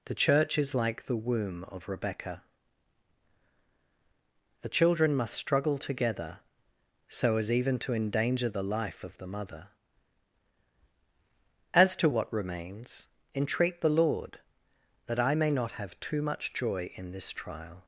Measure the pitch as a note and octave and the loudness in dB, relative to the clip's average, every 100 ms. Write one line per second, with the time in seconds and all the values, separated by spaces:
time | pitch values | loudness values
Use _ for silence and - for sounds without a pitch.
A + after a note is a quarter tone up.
0 | - A#2+ - C#3+ D3+ - C#3+ B2+ A2+ A#2 | -6 0 4 4 4 0 0 2 0 -4
1 | - A#2+ A2+ A#2+ G2+ F2 F2 F#2 - F#2+ | -4 -4 0 0 -2 -6 -8 -10 -8 -4
2 | G2+ - F#2+ E2+ _ _ _ _ _ _ | -4 -6 -8 -10 _ _ _ _ _ _
3 | _ _ _ _ _ _ _ _ _ _ | _ _ _ _ _ _ _ _ _ _
4 | _ _ _ _ _ _ A#2 - E3+ E3 | _ _ _ _ _ _ -4 4 4 6
5 | D#3 C#3 A2+ - - C#3 C#3+ C#3 - C3 | 4 4 0 -4 0 2 2 -2 -2 0
6 | A#2 G#2 E2 F2+ _ _ _ _ _ _ | 0 0 -8 -10 _ _ _ _ _ _
7 | _ - B2 A2 G#2+ A#2+ B2+ B2+ - A#2 | _ -2 2 2 2 2 2 0 0 0
8 | G#2+ G#2+ A#2 B2+ A#2+ G2+ G2 G#2+ G#2 - | 2 2 2 2 0 -2 -2 -2 -2 -6
9 | F2+ - F#2 G2+ G#2 D#2 - _ _ _ | -14 -10 -8 -6 -8 -10 -16 _ _ _
10 | _ _ _ _ _ _ _ _ _ _ | _ _ _ _ _ _ _ _ _ _
11 | _ _ _ _ _ _ _ E3+ F#3 - | _ _ _ _ _ _ _ 6 6 6
12 | D#3 A#2+ - A2 F#2 F2 E2+ G2+ A#2+ - | 2 2 0 -2 -2 -4 -6 -10 -10 -12
13 | - _ _ C#3 C#3+ - F3 F3+ D#3 D#3 | -14 _ _ -4 -2 2 0 2 2 4
14 | E3 G#2 D#2 - _ _ _ _ _ _ | 4 0 -6 -16 _ _ _ _ _ _
15 | - A#2 B2 D#3 D#3 C#3 A#2 - G2+ - | -4 0 2 2 2 0 -2 -6 -10 -6
16 | - D3+ D3 - - - A#2+ F#2+ F2+ - | -4 -2 -2 -4 -6 -4 -2 -2 -4 -8
17 | F#2 F#2 - - - D#2+ E2 F2+ | -8 -8 -8 -10 -10 -10 -12 -14